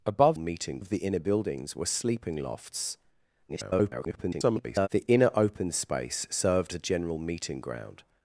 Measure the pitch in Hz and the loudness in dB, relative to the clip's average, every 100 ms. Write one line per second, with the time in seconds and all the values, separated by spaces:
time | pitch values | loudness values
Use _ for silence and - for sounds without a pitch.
0 | - 104 147 156 82 85 - 67 95 98 | -2 6 6 6 -4 -4 -6 -8 -4 -2
1 | 95 95 80 104 92 67 69 - 87 - | 0 0 2 0 0 -4 -8 -6 -4 -2
2 | 120 117 92 78 65 57 - - - - | -2 -2 -4 -4 -6 -8 -10 -8 -8 -10
3 | _ _ _ _ _ 76 - 92 101 65 | _ _ _ _ _ -10 0 2 2 0
4 | 71 - 92 - 123 110 58 101 98 104 | -8 -4 -4 2 2 2 -2 0 2 0
5 | - 123 127 - 107 - 90 - - 69 | 4 6 6 4 2 0 -4 -4 -4 -4
6 | 62 - - - 98 92 87 87 - 90 | -4 -8 -6 0 2 2 0 -6 -2 -2
7 | 85 80 82 85 - 69 64 60 55 95 | 0 -4 -4 -6 -6 -8 -6 -8 -10 -18
8 | _ _ | _ _